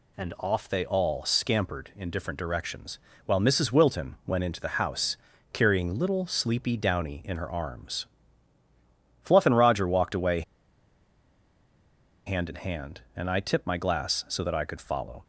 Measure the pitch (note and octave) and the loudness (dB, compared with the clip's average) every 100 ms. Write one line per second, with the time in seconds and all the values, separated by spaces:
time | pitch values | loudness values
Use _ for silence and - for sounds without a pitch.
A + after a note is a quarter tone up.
0 | _ - F2 - F#2+ G#2+ - F#2+ F2+ F#2+ | _ -8 -8 -4 -2 -2 0 -2 0 2
1 | E2+ C#2 - - - A2 F#2+ C#2+ C#2 G2+ | 2 -2 -2 -2 2 0 0 -6 -12 -8
2 | F2+ F#2 - C#2+ E2+ E2+ - - - - | -6 -4 -6 -6 -2 -2 -4 -12 -14 -16
3 | _ - - G2 A2 - C3 C3 D3+ - | _ -16 0 4 4 2 2 6 6 4
4 | C2+ - - F#2 F2+ E2 - - F2+ C2 | -8 -10 -4 -2 -2 -4 -6 -2 -2 -2
5 | - - _ _ _ - A2 F#2+ F2 G2 | -6 -6 _ _ _ 2 4 4 0 -2
6 | F#3+ F#3+ F3+ - A#2 A#2+ B2 A#2 G2+ F2+ | -2 -2 -2 -2 0 0 -2 0 0 0
7 | D#2 D2 F#2+ E2+ E2+ E2+ D2+ A#1+ - - | -2 -6 -6 -4 -4 -4 -6 -8 -10 -10
8 | - _ _ _ _ _ _ _ _ _ | -10 _ _ _ _ _ _ _ _ _
9 | _ _ - F#3 E3 A#2+ A#2+ G#2 F2+ F2+ | _ _ 6 6 8 8 6 6 2 2
10 | F2 F#2+ F2 E2+ E2 _ _ _ _ _ | 2 0 0 0 -4 _ _ _ _ _
11 | _ _ _ _ _ _ _ _ _ _ | _ _ _ _ _ _ _ _ _ _
12 | _ _ - F#2 F2 F2 F#2+ D#2+ C#2+ F2+ | _ _ -4 -2 -2 -6 -6 -6 -8 -14
13 | - - F2+ F#2+ - D#3+ - F2+ F#2 D#2+ | -14 -8 -2 -2 0 -2 -2 -2 0 -2
14 | C2 - - - F2 D#2+ D2+ E2 - C#2 | -2 -6 -4 -4 -2 -2 -4 -8 -6 -6
15 | G1+ A#1 | -6 -12